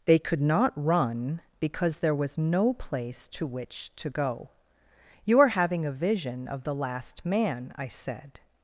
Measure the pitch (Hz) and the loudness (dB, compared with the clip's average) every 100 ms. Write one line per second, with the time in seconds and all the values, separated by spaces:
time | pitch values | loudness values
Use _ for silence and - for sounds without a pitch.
0 | - 160 - 151 147 160 254 - 147 170 | 6 6 6 0 2 4 2 0 2 2
1 | 120 117 123 165 _ _ 156 - 175 156 | 2 -2 -4 -6 _ _ -4 0 -2 0
2 | 160 147 143 - 160 175 226 254 - 135 | 0 0 -2 0 0 2 2 0 -6 -6
3 | 120 127 - - 160 127 120 - - - | -6 -10 -14 -8 -6 -6 -8 -12 -12 -8
4 | 147 131 139 117 - _ _ _ _ _ | -6 -2 -2 -4 -10 _ _ _ _ _
5 | - - - 240 277 196 175 170 151 135 | -20 -8 4 6 6 4 2 2 -2 0
6 | 180 214 139 123 127 135 147 143 131 127 | 0 0 -2 -6 -6 -6 -4 -4 -4 -4
7 | - - 170 202 214 123 127 - 131 - | -8 -8 -2 0 0 -2 -8 -10 -10 -8
8 | - 113 143 - _ _ | -8 -10 -12 -20 _ _